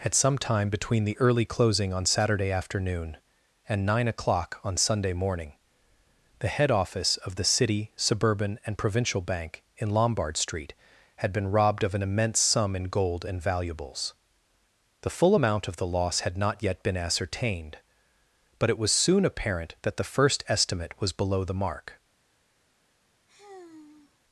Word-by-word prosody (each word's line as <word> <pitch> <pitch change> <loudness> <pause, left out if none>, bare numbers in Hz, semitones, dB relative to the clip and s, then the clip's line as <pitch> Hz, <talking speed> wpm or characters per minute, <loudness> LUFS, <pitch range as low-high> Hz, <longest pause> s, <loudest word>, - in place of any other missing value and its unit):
At - - 0
some 135 0 +5
time 105 -4 0
between 110 +1 -1
the 105 0 -2
early 125 -3 +4
closing 105 -4 +2
on 95 0 -2
Saturday 105 -2 +3
afternoon 90 -4 -4 0.5
and 100 -2 -1
nine 115 +4 +2
o'clock 115 - -2
on 100 - -5
Sunday 100 +1 +2
morning 90 -5 -4 0.9
the - - -2
head - - +2
office - - +2
of 95 - -11
the 100 - -4
City, 105 +2 +3
Suburban 105 -2 +1
and 110 -3 -7
Provincial 115 -2 0
Bank, 85 -3 -7
in 110 - -4
Lombard 105 -8 +1
Street, - - -3 0.4
had 110 - -2
been 100 -1 -3
robbed 105 0 +3
of 100 - 0
an 105 - -2
immense 110 +3 +1
sum 100 -4 +4
in 90 0 -5
gold 90 -3 -2
and 90 -2 -7
valuables. 90 -2 -4 0.9
The - - -4
full 180 +5 +5
amount 105 - +3
of 100 - -7
the 95 - -4
loss 90 0 0
had 95 -3 -4
not 105 +2 -2
yet 95 -2 -2
been 95 - -2
ascertained, 85 - -3 0.8
but - - +3
it - - +1
was 105 -2 +3
soon 185 +1 +5
apparent 95 - -3
that - - -3
the - - -2
first - - +2
estimate 85 -1 +1
was 100 -4 0
below 95 +1 -2
the 95 0 -5
mark. 95 -1 -6
100 Hz, 160 wpm, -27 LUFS, 90-110 Hz, 0.9 s, some